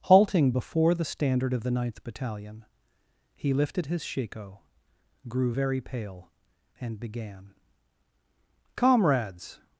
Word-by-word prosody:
Halting 185 Hz, -7 st, +7 dB
before 160 Hz, +7 st, +2 dB
the 170 Hz, -1 st, -2 dB
standard 130 Hz, -4 st, 0 dB
of 125 Hz, -3 st, -1 dB
the 125 Hz, -, -3 dB
Ninth 120 Hz, -2 st, -3 dB
Battalion, 110 Hz, -2 st, -8 dB, 0.7 s
he 140 Hz, -, -1 dB
lifted 145 Hz, +3 st, 0 dB
his 170 Hz, -1 st, -2 dB
shako, 105 Hz, -8 st, -7 dB, 0.7 s
grew 125 Hz, 0 st, 0 dB
very 135 Hz, +1 st, -1 dB
pale, 100 Hz, -9 st, -9 dB, 0.5 s
and 115 Hz, -4 st, -7 dB
began: 105 Hz, -4 st, -10 dB, 1.2 s
"Comrades!" 140 Hz, -, +2 dB
125 Hz, 110 wpm, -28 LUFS, 110-145 Hz, 1.2 s, Halting